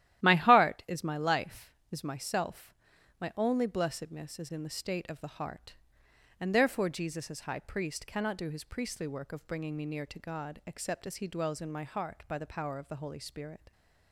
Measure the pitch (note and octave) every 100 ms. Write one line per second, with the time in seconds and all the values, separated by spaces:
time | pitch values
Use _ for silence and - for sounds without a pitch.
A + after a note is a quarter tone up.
0 | _ _ F#3 F3+ A3 A#3+ D#3+ - - E3+
1 | D#3+ D3+ D#3 D#3 - - - _ _ E3
2 | D3 C#3 - G3 - - - _ _ _
3 | _ _ E3+ - A3+ B3+ A#3 F#3 E3+ -
4 | D#3 D#3 D3+ - D#3 D#3+ D#3 - - F3+
5 | - D#3 D3 - D3+ - - - - _
6 | _ - - _ F#3 G#3+ C4 - F#3 D3
7 | E3 D#3+ - D3+ - C3+ - G3+ E3 -
8 | - G#3 G#3+ F#3 E3 D3+ - - B3 -
9 | D#3 C#3 C#3+ D#3 - D#3+ D#3 D3+ D3+ D3+
10 | C#3+ E3 - D#3+ D3 D3+ - - - E3+
11 | G3 - F#3+ E3+ D#3+ D3+ D#3+ D3+ D3+ G#3
12 | E3 - - D3+ D#3 - D3+ C#3 C#3+ C#3+
13 | D3 D3 - - D3 D#3 - _ _ _
14 | _